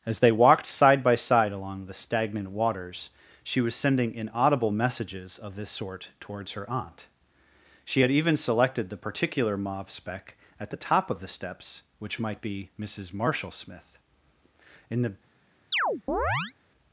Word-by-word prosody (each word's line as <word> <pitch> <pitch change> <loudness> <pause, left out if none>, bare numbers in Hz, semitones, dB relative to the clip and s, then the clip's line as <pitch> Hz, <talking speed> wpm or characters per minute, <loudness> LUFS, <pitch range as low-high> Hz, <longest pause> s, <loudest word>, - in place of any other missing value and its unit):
As 115 -1 -3
they 120 -2 +8
walked 125 +8 +8
side 135 -1 +6
by 125 -1 +6
side 115 -3 +4
along 95 -1 -9
the 95 - -13
stagnant 110 -1 -3
waters, 95 -4 -3 0.3
she 130 - 0
was 115 -1 -1
sending 130 -5 +1
inaudible 115 +2 +2
messages 105 -5 -3
of 105 -4 -13
this 105 0 -8
sort 95 -1 -8
towards 100 -1 -9
her 100 -1 -9
aunt; - - -6 0.8
she 135 - +3
had 130 0 +6
even 155 +2 +4
selected 120 -3 +2
the 105 - -9
particular 110 - -2
mauve 100 -1 -6
speck - - -10 0.2
at - - -11
the - - -7
top - - +1
of - - -3
the - - -12
steps - - -8 0.2
which 105 +2 -6
might 105 -2 -4
be 100 -3 -8
Missus 105 -3 -8
Marshall 100 - -1
Smith. - - -12 0.9
In 120 +2 -1
the 115 -5 -3
110 Hz, 150 wpm, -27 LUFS, 100-125 Hz, 0.9 s, they